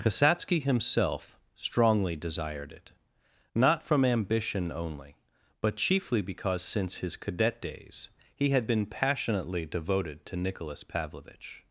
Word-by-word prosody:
Kasatsky 150 Hz, -, +4 dB
himself 130 Hz, -4 st, +1 dB, 0.2 s
strongly 105 Hz, -7 st, +3 dB
desired 75 Hz, -2 st, -4 dB
it, -, -, -18 dB, 0.6 s
not 130 Hz, +8 st, +5 dB
from 145 Hz, -4 st, +3 dB
ambition 110 Hz, -6 st, +1 dB
only 75 Hz, -4 st, -7 dB, 0.4 s
but 110 Hz, -1 st, +1 dB
chiefly 125 Hz, -, +2 dB
because 95 Hz, -1 st, -3 dB
since 95 Hz, +1 st, -2 dB
his 90 Hz, -3 st, -3 dB
cadet -, -, -1 dB
days -, -, -5 dB, 0.2 s
he 140 Hz, +1 st, +2 dB
had 130 Hz, -5 st, +3 dB
been 110 Hz, -3 st, +2 dB
passionately 105 Hz, -, -1 dB
devoted 80 Hz, -1 st, -3 dB
to 95 Hz, -, -7 dB
Nicholas 90 Hz, -5 st, -4 dB
Pavlovich. -, -, -8 dB
100 Hz, 125 wpm, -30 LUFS, 85-120 Hz, 0.6 s, not